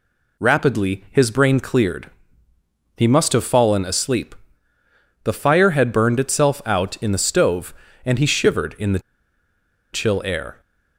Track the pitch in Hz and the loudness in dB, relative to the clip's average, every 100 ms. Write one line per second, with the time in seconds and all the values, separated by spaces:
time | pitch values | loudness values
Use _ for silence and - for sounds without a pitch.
0 | _ _ _ _ 110 147 143 110 95 95 | _ _ _ _ 0 2 2 0 -2 -4
1 | - - 120 113 135 135 - 131 95 71 | 0 2 2 2 2 2 0 0 0 -2
2 | - _ _ _ _ _ _ _ _ _ | -16 _ _ _ _ _ _ _ _ _
3 | 117 143 160 120 - 127 113 101 90 - | 2 2 2 -2 0 2 2 0 -2 -6
4 | - 120 71 - _ _ _ _ _ _ | -4 -4 -6 -18 _ _ _ _ _ _
5 | _ _ - - 143 165 196 147 123 110 | _ _ -8 -2 0 2 2 2 0 2
6 | 117 120 135 - 143 139 113 98 98 - | 0 0 -2 0 0 0 -2 -2 -2 -6
7 | 110 95 - 180 135 90 - - - _ | -4 -2 -2 0 0 0 -8 -20 -20 _
8 | 127 123 143 - 214 127 78 - 104 95 | -4 0 0 2 0 0 -6 -6 -2 -2
9 | _ _ _ _ _ _ _ _ _ - | _ _ _ _ _ _ _ _ _ -4
10 | 110 98 98 82 62 - _ _ _ | -2 -2 -4 -6 -8 -18 _ _ _